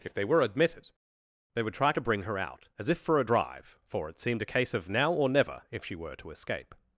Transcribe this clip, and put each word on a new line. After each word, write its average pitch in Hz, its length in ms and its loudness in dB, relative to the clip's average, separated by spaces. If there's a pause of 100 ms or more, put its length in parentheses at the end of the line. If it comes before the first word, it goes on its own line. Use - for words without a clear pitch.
If - 100 -10
they 101 120 -2
were 151 160 4
admitted, 127 480 0 (640)
they 117 80 0
would 107 100 -2
try 143 180 4
to 143 100 -2
bring 107 220 0
her 101 140 -4
out, 78 300 -8 (120)
as 107 100 -2
if 170 80 2
for 156 220 2
a 127 60 2
drive, 80 600 0
for 80 260 -4
it 82 100 -14
seemed 117 240 -2
a - 120 -8
case 127 200 0
of 90 140 -4
now 135 240 2
or 147 160 2
never 127 420 2
if 113 140 -10
she 101 100 -8
were 82 220 -10
to - 140 -14
escape. - 440 -10 (240)